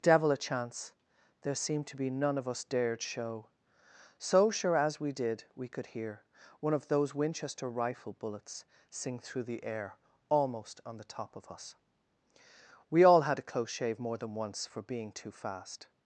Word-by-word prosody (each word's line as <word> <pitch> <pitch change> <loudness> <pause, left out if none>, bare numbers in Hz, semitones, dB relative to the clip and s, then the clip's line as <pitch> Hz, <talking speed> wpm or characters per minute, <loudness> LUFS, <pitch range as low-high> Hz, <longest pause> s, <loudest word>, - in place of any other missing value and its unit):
Devil 160 -3 +8
a 140 - +3
chance 125 -3 -4 0.5
there 140 - -1
seemed 150 +2 -1
to - - -11
be; 135 -1 -2
none 140 +2 +1
of 130 - -7
us 125 -1 -3
dared 120 -3 0
show. 115 -3 -6 0.7
So 190 +3 +6
sure 185 -5 +2
as 150 +1 +3
we 145 -1 -2
did 115 -5 -3
we 130 -1 -8
could - - -9
hear 110 -2 -9 0.3
one 155 +1 +1
of 145 -4 0
those 145 -2 +2
Winchester 150 -3 -3
rifle 120 -3 -4
bullets 105 0 -9 0.2
sing 125 -2 -6
through 125 +1 -6
the 120 0 -7
air, 110 -3 -6 0.3
almost 130 -8 +1
on 115 - -11
the 110 - -14
top - - -11
of - - -15
us. - - -13 1.1
We 170 +3 +9
all 175 -2 +12
had 140 -2 +1
a - - -7
close 120 -4 -3
shave 115 0 -2
more 115 -1 -4
than 115 -3 -8
once 110 -2 -4
for 110 - -10
being 110 -1 -7
too - - -11
fast. - - -9
125 Hz, 185 wpm, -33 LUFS, 115-145 Hz, 1.1 s, all